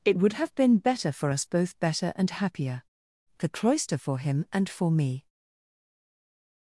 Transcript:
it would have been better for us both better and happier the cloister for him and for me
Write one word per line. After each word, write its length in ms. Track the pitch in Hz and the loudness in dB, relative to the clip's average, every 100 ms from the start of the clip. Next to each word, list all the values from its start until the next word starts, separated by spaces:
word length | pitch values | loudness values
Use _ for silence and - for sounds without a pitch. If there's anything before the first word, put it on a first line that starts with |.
it 140 | - | 2
would 180 | 180 202 | 2 2
have 220 | 214 330 | 2 -4
been 220 | - 262 226 | 2 4 6
better 340 | 254 254 160 | 4 0 -4
for 180 | - 147 | -2 -2
us 180 | 139 | -2
both 340 | - 175 175 - | -2 -2 -2 -2
better 340 | 165 160 175 | -4 -2 -4
and 140 | - 185 | -2 -2
happier 540 | - 196 - 135 127 _ _ _ _ _ _ | 0 -4 -4 -6 -6 _ _ _ _ _ _
the 100 | 165 | -6
cloister 480 | - 220 311 - 143 | 0 0 0 -2 -4
for 220 | - 135 | -4 -4
him 260 | 147 139 - | -2 -2 -2
and 160 | 196 190 | -2 -2
for 220 | - 175 | -2 0
me 360 | 160 139 131 _ _ _ _ _ _ _ _ _ _ _ _ _ _ _ | 2 0 -4 _ _ _ _ _ _ _ _ _ _ _ _ _ _ _